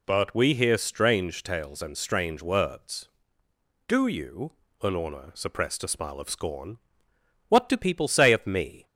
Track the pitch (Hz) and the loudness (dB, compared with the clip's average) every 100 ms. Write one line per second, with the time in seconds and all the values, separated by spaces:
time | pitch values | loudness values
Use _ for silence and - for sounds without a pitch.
0 | - 98 98 113 135 127 120 110 - - | 2 0 2 2 2 4 2 2 0 2
1 | 110 107 90 - - 87 73 73 78 71 | 2 4 0 -8 -6 -6 -6 -10 -10 -8
2 | - 101 85 78 82 98 76 62 - - | -2 0 0 -4 0 0 0 -4 -14 -14
3 | - _ _ _ _ _ _ _ - 254 | -14 _ _ _ _ _ _ _ 0 0
4 | 262 117 65 78 151 _ _ _ 101 90 | 2 -2 -8 -10 -12 _ _ _ -2 -2
5 | 82 71 71 - - - 78 - - - | -4 -8 -16 -10 -8 -4 -4 -4 -6 -6
6 | 76 69 - - 87 71 78 117 _ _ | -6 -8 -10 -6 -6 -6 -12 -16 _ _
7 | _ _ _ _ _ 240 247 - 185 175 | _ _ _ _ _ 2 4 -2 0 -2
8 | 151 - 135 113 101 95 78 - _ | 0 6 6 6 2 -2 -2 -10 _